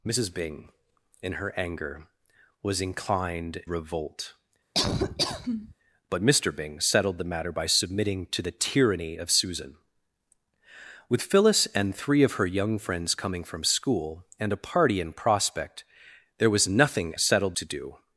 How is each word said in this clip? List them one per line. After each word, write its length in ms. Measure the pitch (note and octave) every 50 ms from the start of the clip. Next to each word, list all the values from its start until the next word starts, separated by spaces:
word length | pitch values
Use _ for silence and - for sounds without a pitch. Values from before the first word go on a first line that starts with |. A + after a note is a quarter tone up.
| _
Missus 260 | G#2+ A2+ B2 A#2 F2+
Bing, 400 | E2+ F2+ E2+ D#2 D2+ D2+ D#2+ - _ _ _ _ _ _ _ _ _ _
in 120 | - F#2+ F#2+
her 240 | - G2 G2+ - -
anger, 480 | F2+ E2+ E2+ D#2 D#2 C#2+ C#2+ D2+ D#2 _ _ _ _ _ _ _ - _ _ _ -
was 180 | G2+ G2 F2+
inclined 800 | F#2+ F#2 F#2 - - - G#2 F#2 F#2 F2 E2+ E2+ E2+ E2 D#2+ F2 -
revolt, 720 | - E2+ E2+ D#2 D#2 E2+ D#2+ D#2 C#2+ - - - - - _ _ _ _ _ _ _ _ - - - - - - - - - - - - - - B3 A#3 A3 G#3+ - - _ _ _ _ _ _ _
but 140 | F#2+ F2+ G2
Mister 280 | C3 D3 - - F#2
Bing 300 | D2+ D#2+ D2+ D2+ D2+ D2+
settled 380 | - - - G#2+ G2 G2 F2+ E2+
the 60 | F2
matter 260 | F2 F2 E2 D#2+ F2
by 160 | D#2 D#2+ E2
submitting 580 | E2+ - - G#2 F2 F#2+ G#2 G#2 G2+ G2 F#2+ F2
to 140 | - - -
the 100 | F2+ F2
tyranny 640 | - _ - - - C#3 C3 A2 F#2+ F2 E2+ D#2+ E2
of 120 | E2 E2+ F2
Susan. 460 | - - - F#2 F2 D#2 D2 C2+ D2 _ _ _ _ _ _ _ _ _ _ _ _ _ _ _ _ _ _ - - - - - - - _
With 140 | _ A#2+ A#2
Phyllis 460 | - - - G3 G#3 A3 G3+ - -
and 280 | - - G2+ G2 G2 F#2+
three 280 | - - - C#3+ C#3+ C#3
of 100 | B2 -
her 140 | - G2+
young 320 | F2+ F#2 G2 G2 G#2+ A2 G2+
friends 340 | - - F2+ F2 E2+ E2+ -
coming 300 | - - G2+ F2+ F2 E2
from 200 | - - E2 F2
school 600 | - - - - C#3 B2 F2 D#2 D#2 D#2+ F2 - _ - _
and 120 | G#2+ G#2+
a 60 | G2+
party 420 | - - - - F3 E3 C3 G#2 F#2
in 140 | E2+ D#2+ D#2+
prospect, 720 | - - A#2 G#2 G2 - - - D#2+ D2 - _ - - _ _ - - - - - _ _ _ _
there 100 | A2+ A2+
was 180 | G#2 G#2 -
nothing 480 | F#2 F#2+ A2 - - - A2 F2 D#2+ E2 -
settled 380 | - - A#2 G2+ G2 F#2+ F2
to 120 | - -
do. 320 | - - C#2+ C#2+ C#2 C2 - _ _ _